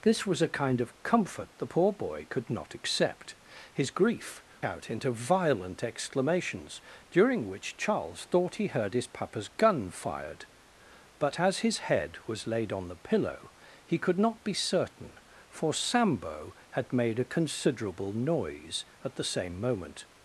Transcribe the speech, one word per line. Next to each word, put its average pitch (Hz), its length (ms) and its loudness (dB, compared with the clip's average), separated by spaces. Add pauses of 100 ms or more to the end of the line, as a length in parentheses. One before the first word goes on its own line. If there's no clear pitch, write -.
This 220 240 4
was 160 160 2
a 156 160 2
kind 131 240 2
of - 220 -4
comfort - 540 2
the 131 100 -4
poor 180 280 4
boy 76 340 -6
could - 240 -6
not 92 220 -4
accept; - 640 -2 (380)
his 139 180 0
grief - 540 0 (200)
out 92 240 -4
into 123 220 0
violent 120 720 2
exclamations, 131 1000 -2 (300)
during 196 360 4
which 95 300 -8
Charles 90 480 -2
thought 180 300 2
he 214 100 0
heard 110 300 0
his 123 120 0
papa's - 420 -8
gun 151 420 4
fired; 76 560 -8 (720)
but 147 200 0
as 180 200 2
his - 320 0
head 85 340 2
was 113 220 -6
laid 113 260 0
on 92 140 -4
the 87 80 -10
pillow, - 560 -2 (340)
he 165 140 0
could 180 180 2
not 214 260 0
be 202 120 -2
certain, - 640 -2 (280)
for - 280 -2
Sambo 92 800 0 (160)
had - 200 -2
made 120 280 2
a 123 140 -2
considerable 110 800 0
noise 117 680 -2 (200)
at 131 120 -8
the - 140 -4
same 90 320 -4
moment. 98 460 -4 (180)